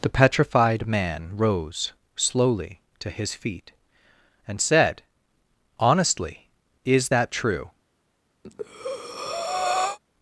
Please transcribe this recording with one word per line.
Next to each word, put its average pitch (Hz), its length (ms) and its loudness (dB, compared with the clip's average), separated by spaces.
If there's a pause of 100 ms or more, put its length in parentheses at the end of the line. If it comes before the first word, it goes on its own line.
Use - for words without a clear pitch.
The - 80 0
Petrified 117 760 4
Man 87 460 -2
rose 98 600 -2 (220)
slowly 123 680 0 (180)
to 107 120 -8
his - 240 -6
feet, - 360 -10 (760)
and 101 120 -10
said: 147 440 2 (720)
"Honestly, 127 720 0 (340)
is 131 260 2
that 120 260 0
true?" 90 400 -4 (2500)